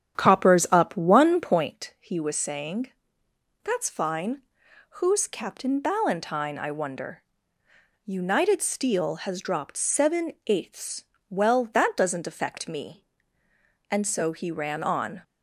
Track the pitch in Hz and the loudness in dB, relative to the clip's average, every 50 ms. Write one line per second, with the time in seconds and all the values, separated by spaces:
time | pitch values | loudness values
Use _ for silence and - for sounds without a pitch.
0 | _ _ _ - - 214 190 190 - 190 180 175 - - 190 175 165 - - 190 | _ _ _ 2 6 6 6 8 8 6 6 6 6 6 6 4 4 4 -2 -2
1 | 165 170 196 247 302 330 349 349 - - 190 170 151 - - _ - - _ _ | 4 6 8 8 8 6 4 0 0 0 0 0 0 -2 -8 _ -16 -16 _ _
2 | _ - 190 170 151 147 147 - - 151 147 147 147 156 180 226 254 - _ _ | _ -8 -6 -4 -4 -4 -4 -4 -4 -4 -6 -8 -8 -6 -6 -8 -8 -10 _ _
3 | _ _ _ _ _ _ _ _ _ _ _ _ _ 403 480 480 - - - - | _ _ _ _ _ _ _ _ _ _ _ _ _ -4 -4 -4 -4 -6 -4 -4
4 | 165 156 160 160 175 220 269 285 _ _ _ _ _ _ - - - _ _ - | -4 -2 -2 -2 -4 -4 -6 -6 _ _ _ _ _ _ -20 -20 -20 _ _ -2
5 | 359 359 403 403 - - - - - 202 - - - 262 277 277 277 302 392 440 | 2 2 2 2 0 -4 -6 -8 -8 -8 -8 -4 -2 -2 -2 0 0 -2 -2 0
6 | 427 311 190 165 - - 160 151 147 147 147 - - 147 147 151 151 139 135 131 | 0 0 0 -2 -4 -6 -4 -4 -4 -4 -6 -6 -6 -6 -4 -4 -6 -6 -6 -8
7 | 135 - 170 - _ _ _ _ _ _ _ _ _ _ _ _ _ _ _ _ | -10 -12 -12 -16 _ _ _ _ _ _ _ _ _ _ _ _ _ _ _ _
8 | _ - 190 185 180 180 196 269 359 403 403 - - - - - - 262 214 180 | _ -8 -6 -4 -2 0 2 2 4 2 2 0 0 -6 -4 -2 0 0 2 2
9 | 160 156 160 165 - 202 180 185 - - 185 151 143 - _ - - - - - | 0 0 -4 -4 -6 -8 -8 -6 -4 -4 -4 -4 -4 -8 _ -4 -2 -2 2 2
10 | 285 302 339 339 339 320 - _ _ - 208 170 - _ - - - - - - | 2 2 2 0 -4 -4 -8 _ _ -2 -2 -2 -2 _ -16 -14 -12 -12 -12 -14
11 | _ _ _ _ _ _ 190 185 202 220 247 254 247 226 - 226 330 480 427 - | _ _ _ _ _ _ -2 0 2 2 2 2 0 0 0 2 2 2 2 0
12 | 190 180 - 175 156 165 - - 156 - - - - - 160 147 123 98 151 - | 0 0 0 -6 -8 -8 -8 -6 -8 -8 -6 -10 -10 -8 -8 -8 -10 -10 -14 -20
13 | _ _ _ _ _ _ _ _ _ _ _ _ _ _ _ _ _ _ 208 208 | _ _ _ _ _ _ _ _ _ _ _ _ _ _ _ _ _ _ -2 -2
14 | 208 - - - 165 160 165 - - 175 160 160 147 151 147 156 - 165 175 139 | -2 -2 -2 -2 -2 -2 -4 -4 -6 -6 -6 -6 -6 -6 -6 -4 -2 -2 -2 -2
15 | 113 107 - - - _ _ _ | -4 -6 -8 -14 -18 _ _ _